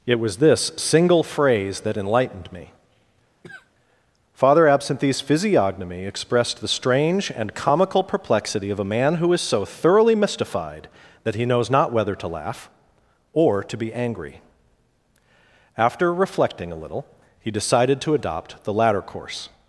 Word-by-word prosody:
It 120 -1 +2
was 110 -2 -3
this 155 +1 +4
single 165 +1 +4
phrase 130 - 0
that 110 0 -4
enlightened 105 -2 -2
me." - - -18 1.6
Father 145 +4 +6
Absinthe's 140 -1 +1
physiognomy 95 - 0
expressed 120 +5 -2
the - - -8
strange 150 +9 +1
and 110 -7 -7
comical 190 +6 +2
perplexity 110 - -3
of 105 - -6
a 105 0 -4
man 135 +9 +1
who 175 +1 +1
is 175 -1 +2
so 175 - -1
thoroughly 220 +7 +4
mystified 200 - -4 0.4
that 110 -2 -3
he 120 +2 -2
knows 120 -1 0
not 135 -2 +3
whether 105 -4 -1
to - - -9
laugh, - - -10 0.6
or 155 -11 +2
to 125 - -10
be 110 -1 -7
angry. 120 -3 -7 1.4
After 145 +10 +1
reflecting 175 - -2
a 80 - -12
little, - - -10 0.3
he 110 - -8
decided 125 +5 +1
to 155 -2 +1
adopt - - -7
the 105 - -5
latter 110 -3 +2
course. - - -11
125 Hz, 145 wpm, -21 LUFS, 105-160 Hz, 1.6 s, Father